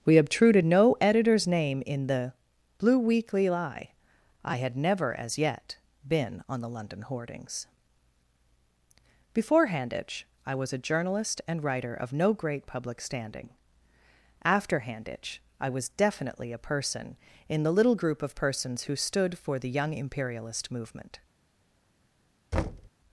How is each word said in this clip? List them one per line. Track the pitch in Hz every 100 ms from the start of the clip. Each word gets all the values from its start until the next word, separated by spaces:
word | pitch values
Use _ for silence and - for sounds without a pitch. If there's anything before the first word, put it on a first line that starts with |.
We | - 160
obtruded | 147 - 233 202
no | 165 175 233 -
editor's | 202 220 226 220 180
name | 175 151 135 -
in | 143 135
the | 131 123 _ _ _ _ _
BLUE | 214 262
WEEKLY; | 226 233 220 196 190
lie | 175 165 - - _ _ _ _ _ -
I | 123
had | 131 123
never | 160 196 135
as | - 120 -
yet | 151 117 - - _ _ 135
been | 160 110 92 -
on | 131
the | 117
London | 120 107 98
hoardings. | 110 127 117 - - - - _ _ _ _ _ _ _ _ _ _ _ _ _ _ _ _
Before | 226 - 311 285
Handitch | 160 120 - - - - _ -
I | 135
was | 131
a | 131
journalist | - 160 180 202 214 - -
and | 165
writer | 147 127 120
of | 117 117
no | 143 190
great | 208 160 143 -
public | 127 123 120
standing; | - 127 110 67 - _ _ _ _ _ _ _ _ _
after | 170 202 - 151
Handitch, | 117 110 110 - - - _ _
I | 135
was | 131 123
definitely | - 208 - 127 - 120
a | 117
person, | - 143 - 113 110 127 _ - -
in | 156
the | 156
little | 185 240 220
group | 165 147
of | 143 -
persons | 139 131 131 120
who | - 139
stood | - 202 185 175
for | - 135
the | 127
Young | 135 147
Imperialist | 143 131 147 127 117 113 117 -
movement. | 123 110 - - - _ _ _ _ _ _ _ _ _ _ _ _ _ - - - - _ _